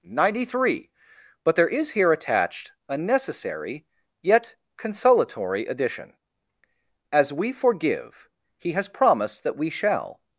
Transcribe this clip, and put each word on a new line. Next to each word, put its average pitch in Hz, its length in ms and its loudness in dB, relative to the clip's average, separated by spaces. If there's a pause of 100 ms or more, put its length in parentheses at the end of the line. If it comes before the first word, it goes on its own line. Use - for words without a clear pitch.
Ninety 196 460 -2
three 240 400 -2 (540)
But 165 140 2
there 170 120 4
is 294 220 -2
here 190 200 2
attached 110 600 0 (160)
a 139 80 -4
necessary, 147 880 -4 (380)
yet 220 320 2 (240)
consolatory 127 880 0
addition: 127 480 -6 (960)
As 143 220 2
we 208 180 -2
forgive. 156 760 -2 (260)
He 175 160 -6
has 175 160 -4
promised 139 560 2
that 135 140 -4
we 156 100 -2
shall - 540 -4 (160)